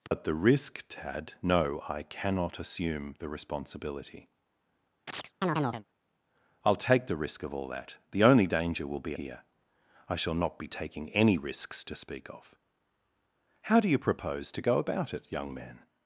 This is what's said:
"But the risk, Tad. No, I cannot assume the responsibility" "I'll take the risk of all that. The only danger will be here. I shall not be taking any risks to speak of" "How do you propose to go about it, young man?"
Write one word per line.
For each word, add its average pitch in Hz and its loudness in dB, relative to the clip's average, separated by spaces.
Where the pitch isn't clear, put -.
"But - -2
the 82 -2
risk, 110 2
Tad. 76 -10
No, 80 2
I 76 -6
cannot 95 -4
assume 78 -4
the 78 -8
responsibility" 73 -8
"I'll 104 6
take 123 4
the 87 -2
risk 76 -4
of 71 -8
all 69 -6
that. 65 -10
The 98 6
only 120 10
danger 82 -2
will 71 -6
be 71 -6
here. 67 -10
I 90 -2
shall 82 -2
not 82 0
be 76 -10
taking 76 -10
any 107 6
risks - -6
to - -10
speak - -12
of" - -18
"How 226 6
do 214 2
you 139 4
propose 73 -2
to - -6
go 123 2
about - -2
it, - -10
young 69 -6
man?" 62 -14